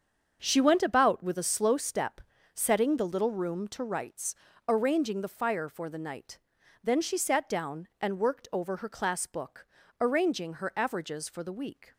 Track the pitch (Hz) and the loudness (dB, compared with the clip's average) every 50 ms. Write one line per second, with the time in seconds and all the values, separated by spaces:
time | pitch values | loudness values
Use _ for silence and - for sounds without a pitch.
0 | _ _ _ _ _ _ _ _ - - - 269 262 294 330 370 370 285 - 254 | _ _ _ _ _ _ _ _ -4 2 2 6 6 6 6 6 4 4 4 6
1 | 269 233 175 - - 180 175 180 165 - - - 214 214 247 285 - - - 202 | 6 6 4 2 -2 -4 -4 -2 -2 -2 -2 2 4 2 2 2 0 -4 -2 -2
2 | 147 - _ - - _ _ _ _ _ _ - - - 220 202 233 277 302 254 | -2 -2 _ -12 -20 _ _ _ _ _ _ -4 2 2 4 4 4 2 2 0
3 | 202 180 170 190 208 240 220 190 180 175 170 180 208 208 - - 254 226 190 151 | 0 0 0 0 0 0 0 -2 -2 -2 -2 -4 -6 -8 -6 -8 -6 -4 -4 -4
4 | 120 117 _ - - - - _ - - _ _ _ - 226 220 226 262 302 330 | -4 -8 _ -8 -8 -8 -8 _ -20 -20 _ _ _ 0 2 2 4 2 2 2
5 | 294 220 196 196 196 196 - - 240 233 220 175 156 151 _ - 170 160 151 160 | 2 0 -2 -4 -4 -8 -6 -2 0 0 0 0 -2 -6 _ -8 -8 -8 -6 -8
6 | 156 156 139 - - - - _ _ _ _ _ _ - _ _ - 226 240 311 | -8 -8 -10 -10 -14 -18 -20 _ _ _ _ _ _ -20 _ _ 0 2 2 2
7 | 320 - 381 339 - - 269 294 311 _ 214 170 165 139 143 160 180 _ _ _ | 2 0 -2 -2 2 2 2 2 2 _ -4 -4 -2 -4 -8 -10 -12 _ _ _
8 | - 196 196 185 208 247 285 - - - - 185 175 185 190 180 233 214 - - | -4 -4 0 0 0 0 0 -2 -10 -4 -4 -4 -2 -2 -4 -6 -6 -10 -6 -2
9 | 214 185 180 - - - - 165 135 - _ - - _ _ - _ _ _ _ | -2 -2 0 -2 -6 -6 -6 -8 -8 -8 _ -20 -20 _ _ -20 _ _ _ _
10 | 240 240 269 311 370 349 262 - 175 165 160 151 190 185 _ 208 226 262 - 180 | 0 2 4 4 2 2 0 0 -6 -8 -6 -6 -6 -4 _ -2 -2 -2 -2 -6
11 | 160 - 151 151 156 - - 175 170 185 185 220 285 226 - _ - - _ | -6 -6 -8 -8 -8 -10 -10 -10 -8 -8 -8 -6 -8 -8 -8 _ -20 -20 _